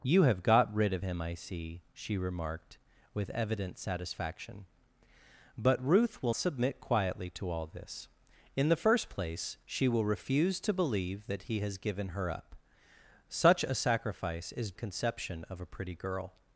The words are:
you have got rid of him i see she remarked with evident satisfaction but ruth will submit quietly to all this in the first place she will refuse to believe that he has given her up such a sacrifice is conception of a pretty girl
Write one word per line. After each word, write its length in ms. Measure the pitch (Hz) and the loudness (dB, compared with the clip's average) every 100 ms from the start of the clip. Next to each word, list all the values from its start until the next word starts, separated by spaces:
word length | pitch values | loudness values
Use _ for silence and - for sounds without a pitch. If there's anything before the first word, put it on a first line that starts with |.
you 200 | 127 185 | 6 6
have 180 | 147 92 | 6 4
got 320 | 110 113 120 | 6 6 6
rid 200 | 107 104 | 2 2
of 100 | 92 | 2
him 200 | 95 87 | -2 -2
i 140 | 82 | -2
see 480 | 85 - 87 82 85 _ | -4 -6 -6 -6 -10 _
she 240 | - - 101 | -14 -4 -2
remarked 600 | 92 90 80 80 _ - _ _ _ | 0 -2 -4 -6 _ -20 _ _ _
with 180 | 104 98 | -6 -4
evident 480 | - 107 104 95 - | -4 -2 -2 -4 -4
satisfaction 880 | - 87 87 - 82 - - 101 98 _ _ _ _ - - - - - | -6 -4 -6 -4 -6 -6 -14 -14 -16 _ _ _ _ -20 -20 -20 -18 2
but 280 | 117 127 | 2 4
ruth 380 | 131 185 240 - | 4 4 4 0
will 120 | 120 | -2
submit 460 | 113 180 135 123 - | 0 -2 0 0 -2
quietly 480 | - 113 95 101 90 | 0 2 2 -2 -8
to 180 | - 95 | -6 -4
all 180 | 82 80 | -4 -4
this 420 | 87 - - - _ _ - - - | -10 -12 -14 -14 _ _ -20 -6 0
in 100 | 147 | 2
the 160 | 165 | 4
first 260 | 220 226 - | 4 2 0
place 480 | - 85 82 - - | -6 -4 -4 -8 -10
she 220 | - - 131 | -12 0 2
will 180 | 117 | 4
refuse 540 | 104 104 - 135 185 185 | 2 0 0 0 0 0
to 120 | - | -2
believe 540 | 185 160 104 90 101 104 | 0 2 0 -2 -6 -6
that 160 | 98 | -6
he 180 | - 110 | -2 -2
has 160 | 104 95 | -2 -2
given 320 | 107 92 95 | -4 -2 -4
her 200 | 92 90 | -2 -2
up 280 | 82 - - _ _ _ - - - _ | -4 -8 -20 _ _ _ -20 -20 -20 _
such 340 | - 170 185 | 4 6 6
a 120 | - | 2
sacrifice 760 | 127 127 117 113 - 87 85 - | 0 0 0 -2 -4 -4 -4 -6
is 220 | - 107 | -6 -6
conception 720 | - 107 - 117 - - 82 80 | -6 -8 -2 -2 -4 -8 -8 -8
of 100 | 90 | -10
a 60 | 87 | -10
pretty 300 | - 90 87 | -8 -8 -6
girl 400 | 95 95 90 - _ | -4 -4 -6 -14 _